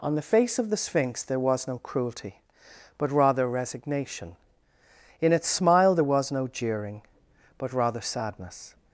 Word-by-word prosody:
On 145 +1 -2
the 150 - -2
face 230 - +2
of 230 -4 -1
the 215 - 0
Sphinx, 145 - -1
there 130 -1 -3
was 130 0 0
no 130 -1 -5
cruelty, 120 -6 -6 0.6
but 145 -1 -2
rather 135 -3 +4
resignation. 125 -7 -6 0.8
In 165 +1 +4
its 165 - +1
smile 185 +1 +6
there 160 -4 +3
was 140 0 +1
no 130 -1 -2
jeering, 105 -4 -6 0.6
but 130 -1 -7
rather 120 -2 0
sadness. 100 -3 -8
130 Hz, 155 wpm, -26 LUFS, 120-150 Hz, 0.8 s, smile